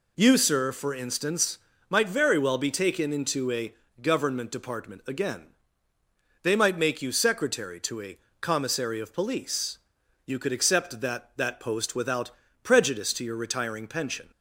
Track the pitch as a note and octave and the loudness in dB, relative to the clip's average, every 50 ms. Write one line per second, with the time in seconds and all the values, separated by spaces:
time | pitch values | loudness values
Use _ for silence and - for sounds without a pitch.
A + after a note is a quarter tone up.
0 | _ _ _ - G3+ B3 C4 - - - D3+ C3+ C3 C3 C3 - - C#3+ C#3 B2+ | _ _ _ 6 8 8 8 8 6 4 2 2 0 -2 -4 -4 -6 -6 -4 -4
1 | B2 B2 A#2+ - C#3+ D3 E3+ E3+ - - - - _ _ _ _ _ _ F#3 G#3+ | -6 -6 -4 -4 -4 -4 0 0 -2 -2 -2 -12 _ _ _ _ _ _ 2 2
2 | A3 F#3 F#3 C#4 D4+ D4 G#3 D3+ C3+ C3+ C3 B2+ C#3+ C#3+ C3+ - F#3 F#3 - - | 2 2 0 2 4 4 4 4 4 2 2 2 0 -2 0 2 0 0 2 0
3 | D#3 D3 D3 C#3+ C#3 - - C#3 C3 B2+ A#2+ A#2 A#2 G#2+ _ _ _ _ _ - | -2 -2 -2 -2 -2 -2 -2 -2 -2 -2 -2 -2 -4 -6 _ _ _ _ _ -4
4 | A#2+ D#3 D#3+ D3+ C#3+ C#3+ C3 B2 A#2+ A#2 - B2 - C3 A#2+ A2 G#2+ - G2 F#2+ | 0 2 2 2 2 0 -2 -2 -6 -6 -10 -10 -8 -6 -8 -8 -8 -10 -16 -12
5 | _ - C3+ D3+ G3 F3+ A2+ F2 D2+ - _ _ _ _ _ _ _ _ _ _ | _ -10 -4 -4 -4 -4 -4 -8 -12 -20 _ _ _ _ _ _ _ _ _ _
6 | _ _ _ _ _ _ _ _ _ E3 G3 A3 G#3+ G3 F#3 E3 D#3+ D#3 C#3+ - | _ _ _ _ _ _ _ _ _ 2 4 4 4 2 4 2 2 2 2 -2
7 | C#3 B2+ B2 - - A#3 A3+ A3+ D3+ C3 - - G#2+ F#2 F2 F2 - - A#2 A2 | -6 -2 0 2 2 2 2 2 -2 -4 -2 -6 -8 -10 -10 -8 -8 -6 -6 -6
8 | G2+ F#2+ F2+ _ _ _ _ _ - E3+ E3 D3 C3+ A#2+ - - B2+ A2+ A2+ A2 | -8 -10 -14 _ _ _ _ _ -2 0 0 0 0 -2 -2 -2 -2 -2 -2 -4
9 | A2 - _ - F#3+ A#3 C4 - - - - - - - - _ _ _ _ _ | -6 -6 _ -4 -2 -2 -2 -6 -4 -4 -4 -4 -4 -6 -8 _ _ _ _ _
10 | _ _ _ _ _ - C3 B2+ - C#3 B2+ A#2+ - - F#3 F3 F3 - C3 A2 | _ _ _ _ _ -6 -6 -4 -2 -4 -2 2 2 4 4 2 2 -2 -8 -6
11 | B2 B2 A#2+ A#2+ - _ _ - C3 B2 - - - A#2+ A2 A2+ A2 - - B2 | -4 -4 -4 -6 -10 _ _ -4 -4 -4 -4 -6 -4 -4 -2 -2 -4 -4 -4 -4
12 | A#2 C3 B2+ B2 A#2+ - - _ _ _ _ _ _ - B3 B3+ - C#3 C3 G#2 | -2 -2 -2 -4 -4 -6 -10 _ _ _ _ _ _ 6 6 6 6 4 -4 -2
13 | F#2+ - - - B2 A2+ A#2 A2+ A#2 A2 - C3 A#2+ A2+ A2 A2 A2 A2 - E3 | -4 -4 -4 -4 -4 -6 -6 -6 -6 -4 -4 -4 -4 -4 -6 -8 -10 -8 -6 -6
14 | D#3 B2 - - - - _ _ | -4 -4 -6 -8 -10 -18 _ _